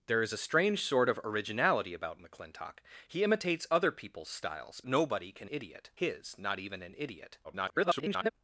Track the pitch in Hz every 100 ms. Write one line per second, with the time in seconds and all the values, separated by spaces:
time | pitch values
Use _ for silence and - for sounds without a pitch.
0 | - 113 107 107 - 160 202 202 - 131
1 | 123 110 110 107 104 107 175 123 92 85
2 | 82 78 85 - 82 - - - - -
3 | - 170 208 214 180 165 - 170 175 -
4 | 101 - 78 - 80 76 60 - 127 131
5 | 156 101 90 - 98 147 95 - - -
6 | 175 73 - - 98 98 98 95 90 -
7 | 147 78 - - 80 98 95 - 180 -
8 | 202 185 202 _